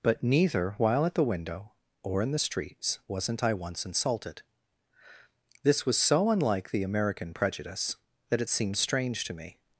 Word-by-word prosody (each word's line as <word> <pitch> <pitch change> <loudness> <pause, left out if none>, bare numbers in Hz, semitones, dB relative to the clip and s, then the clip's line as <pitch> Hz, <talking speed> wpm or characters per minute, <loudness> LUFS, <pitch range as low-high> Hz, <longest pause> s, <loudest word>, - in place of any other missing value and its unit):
But 115 0 +2
neither 125 - +3
while 120 +7 +3
at 175 - -2
the 160 - +4
window, 105 - -5 0.3
or 95 0 -1
in 120 +6 -1
the 150 - 0
streets, - - -2
wasn't 100 +5 -3
I 115 -1 +3
once 85 -4 -6
insulted. 90 -3 -2 1.2
This 145 0 +4
was 125 - +3
so 160 +9 +5
unlike 105 - +1
the 105 - -1
American 100 -3 -2
prejudice, - - -2 0.3
that 120 0 +1
it 120 - -3
seemed 105 -4 0
strange 125 0 +1
to - - -6
me. 80 -1 -14
110 Hz, 165 wpm, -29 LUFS, 95-130 Hz, 1.2 s, so